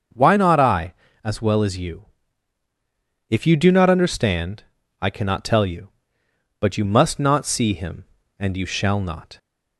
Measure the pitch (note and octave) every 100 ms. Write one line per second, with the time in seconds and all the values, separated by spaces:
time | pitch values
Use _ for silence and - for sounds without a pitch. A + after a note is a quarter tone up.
0 | _ A2+ C#3 G3+ F#3 D#3 C3 F#2 E2+ _
1 | _ _ A2 G#2 A2 G#2+ G#2 F2+ F2 E2
2 | _ _ _ _ _ _ _ _ _ _
3 | _ _ _ A2+ D#3+ D#3+ F3+ F#3 F#3 F#3
4 | F3 - A2 F2 E2+ G2+ _ _ _ _
5 | G2 - G2 F#2+ - A2+ G2 E2+ G2 _
6 | _ _ _ _ _ _ G#2 - G2+ A2
7 | D#3 - C#3+ C#3+ - - A2+ G2+ F2+ -
8 | - _ _ _ G2 F#2 F#2 - G2 G2+
9 | F#2 - - - _ _ _